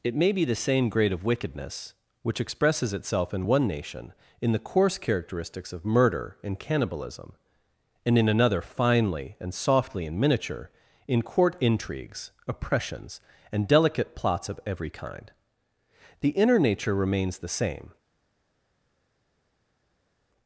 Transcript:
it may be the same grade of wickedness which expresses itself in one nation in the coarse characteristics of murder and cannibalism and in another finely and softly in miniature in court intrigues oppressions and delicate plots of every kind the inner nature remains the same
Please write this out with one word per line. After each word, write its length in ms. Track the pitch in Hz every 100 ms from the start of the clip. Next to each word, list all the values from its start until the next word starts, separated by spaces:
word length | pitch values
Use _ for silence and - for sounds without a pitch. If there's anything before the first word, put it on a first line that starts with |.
it 120 | 123
may 160 | 123 180
be 140 | 190
the 100 | 147
same 340 | 110 - 135 120
grade 240 | 113 104
of 100 | 90
wickedness 680 | 101 120 90 71 67 - - _ _ _
which 180 | 117 -
expresses 520 | 113 - 151 156 120
itself 400 | 98 - 101 87
in 140 | 98 92
one 220 | 135 123
nation 460 | 73 - 65 57 - _ _
in 120 | 117
the 60 | 110
coarse 400 | - 185 190 -
characteristics 760 | - 98 85 87 82 92 -
of 120 | 87
murder 540 | 98 113 120 73 57 -
and 180 | 101 95
cannibalism 760 | - 156 107 80 64 - 50 - _ _ _ _ _ _ 120
and 120 | 117
in 100 | 110
another 340 | 110 120 90
finely 760 | - - 120 120 107 78 67 -
and 140 | 92
softly 520 | - - 135 - 95 78
in 120 | 85
miniature 520 | 143 127 - 60 60 _ _ _ -
in 160 | 120
court 340 | - - 180 -
intrigues 720 | 120 110 - 69 58 - - _ -
oppressions 720 | - - 123 - - - - _ _ _
and 160 | 107 101
delicate 480 | 147 160 - 113 -
plots 320 | 113 87 -
of 100 | - -
every 220 | 87 80
kind 440 | - - - - _ _ _ _ _ _ _ - _
the 80 | 143
inner 280 | 160 226 240
nature 360 | 135 95 -
remains 460 | 98 95 98 92 -
the 80 | 87
same 440 | - 104 69 - _ _ _ _ _ _ _ _ _ _ _ _ _ _ _ _ _ _ _ _ _ _ _ _ _